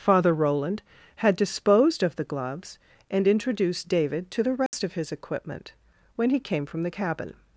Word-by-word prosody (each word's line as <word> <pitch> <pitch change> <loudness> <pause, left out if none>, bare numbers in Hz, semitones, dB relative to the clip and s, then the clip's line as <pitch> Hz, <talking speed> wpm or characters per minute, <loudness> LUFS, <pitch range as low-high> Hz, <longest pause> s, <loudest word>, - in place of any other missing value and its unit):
Father 185 -3 +5
Roland 155 +5 0 0.4
had 205 -4 +4
disposed 210 - +4
of 175 -6 +1
the 155 - -3
gloves, 140 +3 -8 0.3
and 195 0 +2
introduced 205 -5 +1
David 170 0 -1
to 235 - 0
the 255 +3 0
rest 260 -4 -2
of 190 -1 -3
his 165 -3 -5
equipment 150 - -9 0.4
when 235 +1 +2
he 280 0 +2
came 160 -11 -3
from 165 +3 -6
the 175 - -2
cabin. 175 -3 -5
185 Hz, 175 wpm, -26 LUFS, 160-210 Hz, 0.4 s, Father